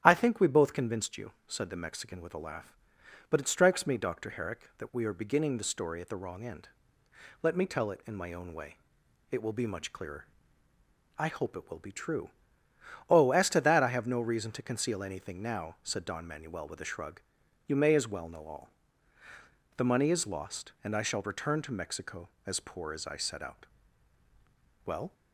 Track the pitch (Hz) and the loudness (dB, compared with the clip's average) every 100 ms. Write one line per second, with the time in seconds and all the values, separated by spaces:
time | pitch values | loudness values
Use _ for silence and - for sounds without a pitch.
0 | 175 175 240 226 170 143 139 - 120 113 | 8 8 4 4 6 8 6 2 -2 -2
1 | - - 104 _ _ - 90 90 82 - | -4 -8 -12 _ _ -8 -6 -4 -6 -8
2 | - 92 85 78 80 78 - _ _ _ | -12 -12 -10 -8 -8 -10 -14 _ _ _
3 | - - _ 151 135 - 180 185 - 120 | -20 -20 _ 0 2 6 6 6 -2 0
4 | 90 - 110 - 85 117 - - - 123 | -2 -4 -10 -6 -6 -8 -14 -14 -8 -4
5 | 110 90 107 143 151 123 104 - 87 85 | -2 -4 0 0 2 -2 -4 -4 -4 -6
6 | - 95 92 90 120 87 - _ _ _ | -6 -8 -8 -10 -10 -12 -16 _ _ _
7 | _ - - - 160 180 190 143 107 92 | _ -20 -20 0 0 2 0 0 0 -4
8 | - 101 87 87 90 80 76 - _ _ | -8 -6 -6 -6 -8 -8 -10 -14 _ _
9 | _ _ _ 127 110 110 117 92 - - | _ _ _ -4 -2 -2 -2 -4 -8 -8
10 | 80 73 - _ _ _ _ _ _ _ | -10 -10 -14 _ _ _ _ _ _ _
11 | _ - 156 - 123 90 - 82 - - | _ -4 -4 -2 -4 -4 -10 -12 -10 -10
12 | - 147 - _ _ _ _ _ - - | -4 -4 -6 _ _ _ _ _ -20 -20
13 | - 170 127 160 190 170 147 160 127 123 | 8 8 10 6 6 6 8 6 6 2
14 | 117 123 117 113 110 - - 120 - 101 | 0 0 0 0 -2 -8 -6 -4 -2 -2
15 | 98 95 - 90 113 107 82 - - 104 | -4 -8 -10 -8 -4 -4 -6 -10 -6 -6
16 | 85 82 85 76 80 82 76 80 78 - | -4 -8 -8 -12 -10 -8 -8 -8 -8 -6
17 | 76 - _ _ _ _ - 143 151 151 | -8 -10 _ _ _ _ -2 4 6 6
18 | 120 98 82 82 78 73 - _ _ _ | 2 -6 -8 -12 -12 -14 -14 _ _ _
19 | _ _ - - - _ _ - 123 123 | _ _ -20 -20 -20 _ _ -2 2 4
20 | 147 170 107 80 73 - - _ 104 107 | 4 2 -2 -6 -6 -10 -12 _ -4 -2
21 | 110 107 101 - - 151 139 104 85 - | 0 -2 -4 -4 -2 -2 -2 -6 -6 -8
22 | - 90 87 _ - 95 - 92 78 78 | -8 -12 -14 _ -6 -6 -6 -8 -8 -6
23 | 76 73 - 76 69 - - _ _ _ | -8 -6 -6 -6 -10 -12 -20 _ _ _
24 | _ _ _ - _ _ _ _ - 80 | _ _ _ -20 _ _ _ _ -8 -6
25 | 160 _ _ | -8 _ _